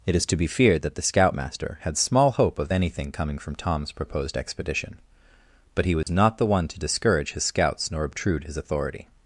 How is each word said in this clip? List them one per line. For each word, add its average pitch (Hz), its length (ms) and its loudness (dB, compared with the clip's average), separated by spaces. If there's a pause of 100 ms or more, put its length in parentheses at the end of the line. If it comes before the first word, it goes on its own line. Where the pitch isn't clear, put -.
It 87 100 2
is 85 120 2
to - 80 2
be 82 120 0
feared 92 340 4
that 73 140 -4
the - 60 -8
scoutmaster - 800 0
had 80 160 -4
small 135 340 2
hope 107 260 2
of 73 140 -2
anything 87 420 0
coming 76 280 -4
from 73 160 -10
Tom's 76 360 -2
proposed 73 460 -6
expedition, - 640 -6 (720)
but - 120 0
he 90 100 2
was 80 160 0
not 101 260 4
the 123 80 2
one 95 220 2
to - 120 -12
discourage 78 540 0
his - 120 -4
scouts - 440 0
nor 78 140 -2
obtrude 76 400 -2
his 76 140 -8
authority. 71 520 -4 (160)